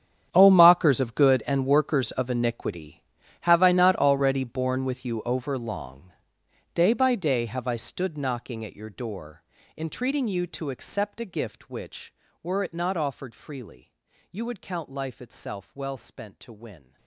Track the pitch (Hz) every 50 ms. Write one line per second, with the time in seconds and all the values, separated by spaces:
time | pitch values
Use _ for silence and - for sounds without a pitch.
0 | _ _ _ _ _ _ - 175 196 196 190 180 170 170 175 - - 156 131 -
1 | 131 117 _ - 143 135 131 123 - - 139 135 131 131 139 151 147 - 160 139
2 | 123 - - - 127 123 123 120 120 117 - - - 117 87 85 78 76 - _
3 | _ _ _ _ _ _ _ _ - 175 175 170 180 180 180 185 180 185 185 -
4 | 147 143 139 139 139 135 135 135 131 120 _ 131 127 127 127 131 131 131 123 -
5 | - 123 117 110 - 117 127 127 123 147 139 127 117 113 98 82 69 64 67 69
6 | 87 92 _ _ _ _ _ _ _ _ _ _ _ _ _ - 170 202 240 220
7 | 262 262 247 196 - 151 131 120 117 110 107 127 113 127 120 117 - - - -
8 | 180 185 151 147 139 131 123 120 _ - 120 110 110 92 - 92 107 110 95 -
9 | 127 113 104 90 78 78 78 _ _ _ _ _ _ _ _ - 160 160 - -
10 | 240 262 277 294 262 220 190 180 175 170 - - 160 143 131 - - - - 202
11 | 208 - _ - 233 185 - 160 127 110 - _ - _ 127 113 92 85 - -
12 | - - _ _ _ _ _ _ - 170 185 196 196 170 - 170 175 180 190 175
13 | 151 139 - _ 139 120 - - - - 147 135 113 85 67 62 64 _ _ _
14 | _ _ _ _ _ _ - 190 233 233 240 - - - 190 170 156 - 135 139
15 | 135 135 120 _ 127 - - - - 135 107 98 - _ _ 139 135 139 139 127
16 | - - _ - 117 104 92 _ - - 110 104 113 113 92 76 65 65 67 _
17 | _